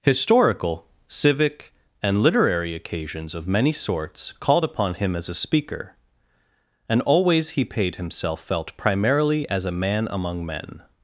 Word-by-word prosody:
Historical, 135 Hz, -, +3 dB, 0.2 s
civic, 150 Hz, 0 st, +2 dB, 0.3 s
and 100 Hz, +1 st, +1 dB
literary 85 Hz, -4 st, +3 dB
occasions 80 Hz, 0 st, -7 dB
of 85 Hz, +1 st, -8 dB
many 110 Hz, +10 st, +3 dB
sorts 80 Hz, -, -4 dB
called 150 Hz, +4 st, +3 dB
upon 100 Hz, -, -1 dB
him 90 Hz, -1 st, -2 dB
as 85 Hz, 0 st, -4 dB
a 85 Hz, -, -6 dB
speaker, 150 Hz, -, -1 dB, 0.9 s
and 115 Hz, +2 st, +2 dB
always 165 Hz, +1 st, +3 dB
he 135 Hz, -5 st, -1 dB
paid 95 Hz, -5 st, -2 dB
himself 85 Hz, -2 st, -4 dB
felt -, -, -5 dB
primarily 145 Hz, +9 st, +1 dB
as 95 Hz, -1 st, -2 dB
a 90 Hz, -, -2 dB
man 100 Hz, +5 st, -1 dB
among 85 Hz, -3 st, -5 dB
men. 80 Hz, -2 st, -9 dB
100 Hz, 140 wpm, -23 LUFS, 85-145 Hz, 0.9 s, Historical